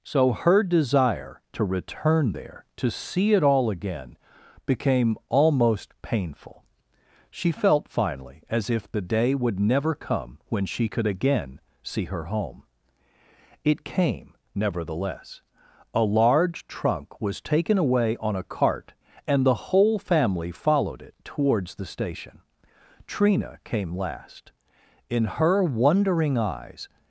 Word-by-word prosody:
So 130 -3 +3
her 180 - +4
desire 140 - +1
to - - -1
return 120 - 0
there, - - -12
to - - 0
see 205 +4 0
it 200 - +5
all 135 -4 +4
again, 85 - -7 0.5
became 125 -4 +2
almost 130 -6 +3
painful. 90 -10 -6 0.7
She 170 - -1
felt 160 -3 +2
finally 70 - -4
as 115 -1 -1
if 115 -4 -2
the 105 - -2
day 110 +8 +1
would 120 -7 -1
never 140 +10 +2
come - - -5
when 100 - -1
she 115 +3 -2
could 110 +1 -1
again 100 - -1 0.2
see - - -4
her 85 -4 -6
home. 105 +4 -5 1.0
It 150 0 +1
came, 180 -4 -2 0.2
nevertheless. 90 -3 -4 0.5
A 115 - +3
large 120 - +3
trunk - - -4
was 100 -1 -3
taken 165 +7 +1
away 125 -8 +2
on 110 -2 -2
a 95 - -4
cart, - - -1 0.3
and 140 -2 +3
the 130 -3 +1
whole 205 +3 +5
family 100 - +1
followed 150 - 0
it - - -18
towards 110 -10 -1
the 100 - -8
station. - - -8 0.7
Trina 205 -2 +1
came 95 -7 -4
last. 95 -2 -8 0.6
In 120 -1 +1
her 165 - +2
wondering 155 - +3
eyes 90 - -5
120 Hz, 130 wpm, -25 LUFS, 100-150 Hz, 1.0 s, it